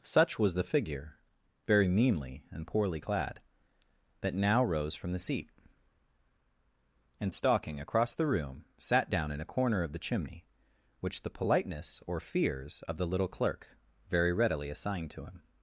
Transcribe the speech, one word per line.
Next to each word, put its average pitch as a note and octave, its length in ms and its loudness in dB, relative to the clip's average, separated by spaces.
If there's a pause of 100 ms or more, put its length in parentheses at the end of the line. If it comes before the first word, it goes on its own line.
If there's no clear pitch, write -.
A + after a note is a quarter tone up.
Such - 360 4
was G2 160 4
the F2+ 80 2
figure D2+ 540 -2 (500)
(very G#2 200 6
meanly F2+ 640 2
and D#2+ 160 -8
poorly G2 340 0
clad) F2 440 -4 (800)
that F#2+ 120 -2
now G2+ 300 2
rose D#2 320 0
from F2 160 -6
the F2+ 80 -2
seat, - 320 -2 (1700)
and G2 160 0
stalking G2 460 0
across A2+ 340 0
the D#3+ 140 0
room D#2 360 -2 (120)
sat - 340 0
down D#2 220 0
in D2 80 -4
a - 120 -8
corner A#2 300 0
of D2 100 -2
the E2+ 120 -6
chimney, F2 400 -4 (560)
which - 220 -4
the - 140 -8
politeness F#2+ 680 -2
or F2 140 -4
fears D2+ 600 -4
of D#2 140 -6
the E2+ 120 -2
little F#2 180 0
clerk - 500 -4 (320)
very F2 240 2
readily D#2+ 380 0
assigned F2 400 -4
to - 140 -10
him. F2 180 -16 (200)